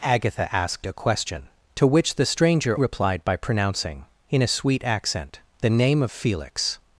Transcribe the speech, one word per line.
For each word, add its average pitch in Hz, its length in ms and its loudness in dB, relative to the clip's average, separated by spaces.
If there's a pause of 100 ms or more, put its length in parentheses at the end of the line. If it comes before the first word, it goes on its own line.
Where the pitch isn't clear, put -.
Agatha 120 500 0
asked 90 360 -2
a 95 60 -6
question; 92 560 -4 (260)
to 147 100 4
which 147 300 4
the 139 100 0
stranger 156 540 2
replied 98 500 0
by 92 120 0
pronouncing, 98 680 -2 (240)
in 135 140 2
a 117 60 2
sweet 135 340 0
accent, 98 560 -4 (220)
the 117 100 2
name 131 320 4
of 117 80 0
Felix. - 720 -4 (200)